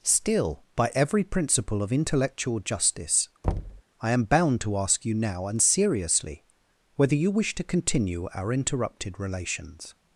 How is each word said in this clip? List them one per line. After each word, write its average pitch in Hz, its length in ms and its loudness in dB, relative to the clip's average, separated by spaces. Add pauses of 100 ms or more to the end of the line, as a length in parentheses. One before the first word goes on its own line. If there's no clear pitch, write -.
Still, 143 600 0 (120)
by 117 200 2
every 185 280 4
principle 120 600 0
of 101 100 -2
intellectual 135 640 0
justice, - 720 0 (720)
I 113 100 0
am 123 140 2
bound 143 360 4
to 104 160 -2
ask - 280 -2
you 113 80 -2
now 101 340 -2
and 110 140 -4
seriously 101 840 0 (500)
whether 139 200 4
you 160 140 2
wish 202 260 0
to - 80 -6
continue 95 720 0
our 95 180 -4
interrupted 123 680 -4
relations." 90 760 -8 (240)